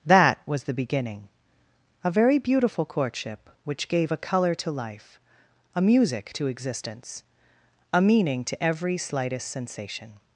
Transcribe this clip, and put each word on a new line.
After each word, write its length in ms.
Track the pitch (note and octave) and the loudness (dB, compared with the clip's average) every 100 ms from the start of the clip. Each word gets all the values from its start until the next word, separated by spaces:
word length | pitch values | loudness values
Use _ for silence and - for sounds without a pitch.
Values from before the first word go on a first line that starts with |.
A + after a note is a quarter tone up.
That 360 | D3 F#3+ D3+ - - | 8 8 8 2 -4
was 160 | C#3+ | -4
the 100 | - | -4
beginning 540 | C3 B2 C#3 A#2+ G#2 G2+ _ _ _ _ _ _ _ | -4 -2 -2 -4 -10 -16 _ _ _ _ _ _ _
a 60 | F3+ | 0
very 300 | F#3 A#3+ C#4+ | 4 4 2
beautiful 440 | B3 C4 A#3+ - | 2 2 2 0
courtship, 640 | D#3 - B2+ - A2+ G#2+ _ _ | -4 -2 -4 -4 -12 -12 _ _
which 280 | - C#3+ - | -10 -8 -2
gave 200 | E3+ D#3+ | 0 0
a 60 | |
colour 400 | D#3+ - F#3 F3+ | -2 0 0 0
to 160 | E3 E3 | -2 -6
life, 480 | C#3 A2+ G#2+ - _ _ _ _ _ _ | -6 -8 -12 -20 _ _ _ _ _ _
a 60 | F3+ | 0
music 500 | F#3+ B3 G#3 A2+ - | 4 4 4 -2 -8
to 120 | - C#3+ | -6 -4
existence, 800 | B2 B2+ A#2+ A#2+ G#2+ - - _ _ _ _ _ _ _ | -4 -8 -8 -10 -12 -16 -18 _ _ _ _ _ _ _
a 120 | F3 | 2
meaning 420 | G3 A3+ E3 B2+ | 4 4 2 -2
to 200 | B2 - | -6 -2
every 340 | E3 D#3+ F3 F3+ | -2 -2 -4 -6
slightest 520 | - C#3 B2+ B2+ - | -4 -4 -4 -6 -8
sensation. 680 | C3+ A#2+ - G2+ - A2 G#2 _ | -10 -10 -10 -12 -12 -14 -20 _